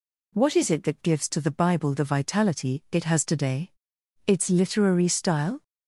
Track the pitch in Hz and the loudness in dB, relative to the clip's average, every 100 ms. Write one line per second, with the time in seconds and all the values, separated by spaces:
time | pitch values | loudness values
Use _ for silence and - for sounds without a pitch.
0 | _ _ _ 202 285 349 285 156 - 151 | _ _ _ 0 2 2 2 0 -2 -2
1 | 175 156 - 160 147 143 175 170 147 139 | -2 0 -2 -2 -4 0 0 2 0 -2
2 | 139 143 139 202 214 147 131 135 _ 170 | 0 -2 0 0 0 0 -4 -4 _ -4
3 | 160 165 - 151 139 131 180 _ _ _ | 0 -2 0 -2 -2 -2 -6 _ _ _
4 | _ _ - 196 - 180 185 - 202 180 | _ _ 0 0 2 2 2 2 2 2
5 | 180 - - 151 151 277 _ _ | 2 0 -2 -2 -2 -6 _ _